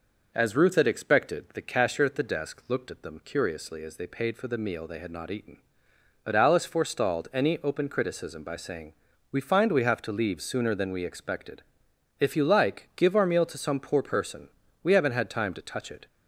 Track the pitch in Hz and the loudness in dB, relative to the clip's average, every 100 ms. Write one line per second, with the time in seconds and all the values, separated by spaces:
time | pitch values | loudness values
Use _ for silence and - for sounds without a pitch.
0 | _ _ _ 113 113 113 180 175 120 - | _ _ _ -2 0 4 4 6 4 2
1 | - 139 - - - - - 127 120 - | 4 4 4 -10 -8 -14 -4 2 2 2
2 | 139 - 113 85 78 - - 127 - 82 | 0 0 -4 -4 -6 -14 -4 -4 -4 -12
3 | 82 78 - 147 107 76 - 80 78 - | -12 -14 -6 -2 -2 -4 -10 -10 -12 -10
4 | 90 - 117 117 120 117 107 82 80 80 | -12 -4 -6 -4 -8 -4 -4 -6 -8 -10
5 | 87 85 82 101 - 67 _ _ _ _ | -10 -10 -8 -10 -12 -20 _ _ _ _
6 | _ _ - 107 127 170 - 165 156 - | _ _ 0 4 6 4 2 -2 -2 0
7 | 104 85 - 131 147 170 147 143 143 - | 0 0 -4 0 0 0 -2 -4 -4 -2
8 | 92 - 85 80 78 85 - 87 76 _ | -4 -4 -10 -10 -10 -10 -10 -12 -14 _
9 | _ _ _ 135 - 190 220 151 120 113 | _ _ _ -6 2 2 4 2 2 0
10 | - 104 113 87 - 131 117 101 95 92 | -2 0 0 -2 -4 -2 0 0 -2 -2
11 | 87 - - 92 - - _ _ _ _ | -6 -8 -8 -8 -8 -18 _ _ _ _
12 | _ _ 139 160 147 208 110 - - - | _ _ 0 2 4 4 4 -2 -20 0
13 | 175 208 185 170 165 - - 139 - 143 | 4 4 4 2 0 -2 -4 -4 0 0
14 | - 113 - 71 71 _ _ _ 165 196 | 2 -2 -2 -12 -18 _ _ _ 4 4
15 | 147 120 107 - 101 82 - 110 - - | 4 0 -2 -2 -4 -4 -8 -10 -8 -18
16 | - _ | -20 _